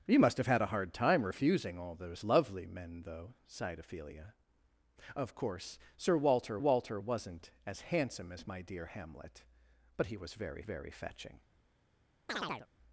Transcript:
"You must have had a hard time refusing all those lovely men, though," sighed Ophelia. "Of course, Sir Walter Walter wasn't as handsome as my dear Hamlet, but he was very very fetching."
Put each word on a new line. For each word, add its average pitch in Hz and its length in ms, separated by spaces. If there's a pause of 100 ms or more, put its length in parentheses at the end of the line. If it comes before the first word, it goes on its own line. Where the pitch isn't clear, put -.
"You 151 120
must 135 180
have 120 100
had 117 160
a 101 100
hard 95 200
time 135 320
refusing 107 520
all 87 180
those 87 300
lovely 104 420
men, 87 360
though," 85 320 (120)
sighed 87 340
Ophelia. 78 540 (800)
"Of 139 220
course, 95 420 (200)
Sir 180 180
Walter 127 420
Walter 123 420
wasn't 98 540 (160)
as 98 140
handsome 120 500
as 90 160
my 92 140
dear 87 240
Hamlet, - 580 (540)
but 160 100
he 104 100
was 90 180
very 90 280
very 85 280
fetching." - 480 (1500)